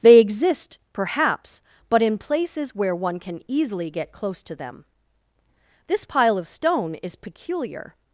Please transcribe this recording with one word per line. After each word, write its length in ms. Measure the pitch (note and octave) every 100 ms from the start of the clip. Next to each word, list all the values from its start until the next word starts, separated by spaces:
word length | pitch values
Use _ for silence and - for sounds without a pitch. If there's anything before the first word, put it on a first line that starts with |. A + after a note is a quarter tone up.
They 160 | A#3 A#3
exist, 600 | G#3 G#3+ F4 D#4+ - - _
perhaps, 680 | - F#3+ C4+ D4 D#3 - - _ _ _
but 120 | A#3
in 160 | A3+ G#3+
places 600 | - D4+ F4 D4+ C#4 G3+
where 200 | G3 F3
one 240 | F3+ F3
can 200 | F3+ E3+ -
easily 420 | C#4 D4 F#3+ E3
get 220 | D#3+ D3
close 300 | - G3+ F#3
to 120 | - D3
them. 300 | B2+ C3 - _ _ _ _ _ _ _ _ _ -
This 180 | G4 -
pile 320 | C#4+ A#3 G3
of 100 | E3+
stone 460 | - D#4+ E4+ E3 D#3+
is 200 | F3 -
peculiar. 800 | - - - F4+ G#3+ C#3+ - _ _